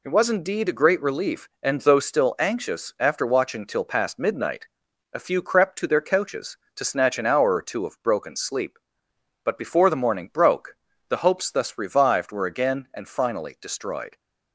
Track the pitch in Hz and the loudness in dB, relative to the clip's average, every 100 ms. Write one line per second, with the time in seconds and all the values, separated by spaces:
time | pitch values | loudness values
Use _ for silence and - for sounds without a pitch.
0 | 139 175 233 214 165 208 196 120 151 180 | 2 2 2 -2 -2 -2 -2 4 4 4
1 | 143 139 196 - - _ 139 143 147 143 | -2 -2 -4 -6 -10 _ -4 2 4 4
2 | - 156 127 - 175 240 - 82 - _ | 4 2 2 2 -2 -2 -6 -6 -8 _
3 | 135 - 123 127 127 113 101 110 92 120 | -2 0 2 2 0 -6 -6 -6 -2 -2
4 | 95 - 170 180 82 64 - _ _ _ | -2 -2 -4 -2 -6 -6 -16 _ _ _
5 | _ 131 - 180 185 185 185 - 147 151 | _ -14 -4 -4 2 2 2 0 0 0
6 | - 196 202 - - - _ - - 135 | 2 -2 -2 -10 -12 -18 _ -10 -6 0
7 | 131 120 113 147 113 90 - 120 85 - | 0 0 0 2 4 2 -2 -6 -6 -4
8 | 117 104 - - - 135 90 _ _ _ | 0 0 -2 -10 -6 -6 -6 _ _ _
9 | _ _ _ _ - - 113 170 185 147 | _ _ _ _ -6 -6 -2 4 4 4
10 | 123 98 87 151 165 82 - _ _ _ | 0 -2 -6 2 4 4 -6 _ _ _
11 | _ 120 175 185 - 139 120 - 95 139 | _ 0 2 0 -4 -4 -4 -8 -2 2
12 | 135 98 - 104 92 85 131 135 127 - | 4 2 -2 -6 -4 -2 -2 -4 -8 -16
13 | 95 - 123 101 76 64 - - 101 76 | -10 -4 -2 -4 -10 -14 -14 -10 -8 -8
14 | 57 _ _ _ _ | -10 _ _ _ _